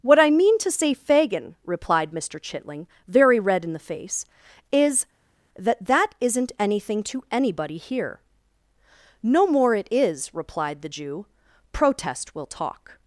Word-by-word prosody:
"What 295 +4 +8
I 310 -1 +8
mean 385 +8 +6
to 405 -4 -2
say, 305 -4 +1
Fagin," 290 - +1
replied 165 -2 -1
Mister 155 -1 -8
Chitling, 150 +2 -11 0.2
very 255 +4 +6
red 195 -4 +1
in 165 -1 -7
the 160 -1 -13
face, - - -6 0.5
"is, 285 -1 +4 0.5
that 230 -5 -2
that 400 +11 +3
isn't 250 0 0
anything 210 +1 -2
to 260 -1 -8
anybody 180 - -2
here." 260 - -7 1.0
"No 305 - +4
more 260 - +3
it 200 - -5
is," 170 - 0
replied 150 -2 -6
the 155 - -10
Jew; 150 +5 -10 0.5
"Protest 285 -3 -1
will - - -9
talk. - - -10
230 Hz, 145 wpm, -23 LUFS, -, 1.0 s, What